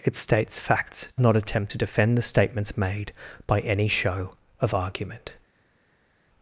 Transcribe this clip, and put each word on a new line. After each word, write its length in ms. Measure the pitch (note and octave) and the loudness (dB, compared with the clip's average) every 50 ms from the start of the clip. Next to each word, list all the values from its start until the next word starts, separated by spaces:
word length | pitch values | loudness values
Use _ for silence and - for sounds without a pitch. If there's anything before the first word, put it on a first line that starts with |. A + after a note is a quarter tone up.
| - | -2
It 140 | - - | 0 0
states 420 | - - - A#2+ A2 A2 - - - | 0 2 4 2 2 2 0 -4 -6
facts 500 | - - B2 - - - - - - - _ - | 0 0 0 0 0 -6 -8 -8 -10 -8 _ 2
not 180 | A#2+ A#2 G#2+ | 4 4 4
attempt 360 | A2 G2+ - - A2 G2+ - | 4 0 0 -2 -2 -2 -4
to 80 | - A2+ | -4 -4
defend 400 | A2 - - - G#2+ A2 A#2+ A#2+ | -4 0 2 2 4 4 4 2
the 40 | |
statements 540 | - - - A2+ G2+ - - G#2 G2+ - - | 2 2 4 2 2 2 0 -2 -2 -2 -2
made 380 | - G2 F#2 G2 G#2 G2+ - - - - - - - - | -2 -2 -2 -2 -6 -8 -10 -12 -18 -20 -20 -20 -14 -2
by 160 | - G#2+ G#2 | 0 0 0
any 260 | - - G2+ G2+ G#2+ G#2 | 2 0 0 0 2 0
show 460 | - - - G2 F2+ F#2+ F#2 F#2 - _ _ _ _ _ | 0 0 0 -2 -2 -2 -8 -10 -12 _ _ _ _ _
of 140 | - G#2 G#2+ | -2 0 0
argument. 640 | F#2+ F2+ F2+ - - G#2 F#2+ G#2+ - _ - - - _ _ _ _ _ _ _ _ _ _ _ _ _ _ _ _ _ _ _ _ | -2 -2 -4 -6 -8 -10 -10 -12 -16 _ -20 -20 -20 _ _ _ _ _ _ _ _ _ _ _ _ _ _ _ _ _ _ _ _